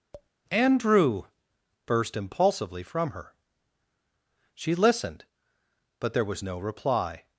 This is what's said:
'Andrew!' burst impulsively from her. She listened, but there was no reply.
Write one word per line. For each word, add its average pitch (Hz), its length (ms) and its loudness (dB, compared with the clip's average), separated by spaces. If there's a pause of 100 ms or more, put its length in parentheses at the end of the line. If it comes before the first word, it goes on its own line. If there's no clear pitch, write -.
(480)
'Andrew!' 214 760 4 (600)
burst 117 280 0
impulsively 101 680 -2
from 165 280 -6
her. 92 240 -16 (1200)
She 165 200 -4
listened, 185 500 0 (720)
but 117 140 -4
there 117 120 0
was 101 200 -6
no 92 160 -8
reply. 101 680 -4 (140)